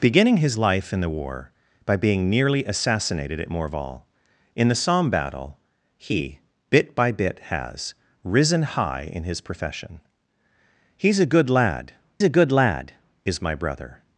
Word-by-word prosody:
Beginning 200 - +6
his 150 - +1
life 95 -3 0
in 95 - -1
the 85 -2 -2
war 65 -4 -9 0.3
by 100 - +2
being 95 -2 +1
nearly 135 +6 +2
assassinated 95 - -2
at 85 - -7
Morval, 75 -6 -6 0.5
in 115 0 +3
the 120 - +3
Somme 175 +4 +2
battle, 70 - -4 0.4
he, 70 -2 -5 0.3
bit - - +4
by 120 0 +3
bit, 95 -6 -3
has'' - - -7 0.3
risen 155 - +3
high 70 - -4
in 85 -3 -8
his 85 -2 -5
profession." - - -9 1.0
He's 195 +1 +3
a 180 -8 +3
good 160 -5 +5
lad 110 - +1 0.3
a 190 - +4
good 170 -5 +5
lad, 130 - +2 0.3
is - - -3
my - - -3
brother. 65 -1 -8
105 Hz, 150 wpm, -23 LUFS, -, 1.0 s, Beginning